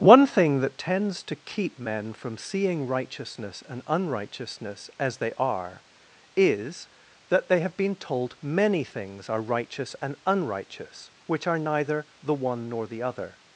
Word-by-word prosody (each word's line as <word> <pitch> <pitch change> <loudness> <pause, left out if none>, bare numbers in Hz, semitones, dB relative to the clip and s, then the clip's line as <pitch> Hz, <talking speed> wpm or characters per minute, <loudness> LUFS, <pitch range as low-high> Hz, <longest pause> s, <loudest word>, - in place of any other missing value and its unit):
One 250 +8 +14
thing 155 - +4
that 135 - -1
tends 190 +2 0
to - - -5
keep 200 -9 -4
men 110 -2 -4
from 115 0 -8
seeing 180 - -1
righteousness 125 -5 -5
and 125 0 -9
unrighteousness 130 - -4
as 135 -4 0
they 115 - -1
are, 95 -8 -2 0.5
is, 155 - +3 0.4
that 185 +1 +3
they 180 -1 +7
have 180 +1 -3
been 195 0 +1
told 125 -9 -4
many 180 +3 +3
things 100 -4 -10
are 110 0 -1
righteous 120 +3 -3
and 140 0 -4
unrighteous, 180 - -2 0.2
which 160 -1 -1
are 170 -2 +2
neither 150 0 0 0.2
the 150 +1 +1
one 125 -4 -2
nor 115 -2 -4
the 115 +2 -7
other. 125 -1 -5
140 Hz, 155 wpm, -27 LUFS, 115-175 Hz, 0.5 s, One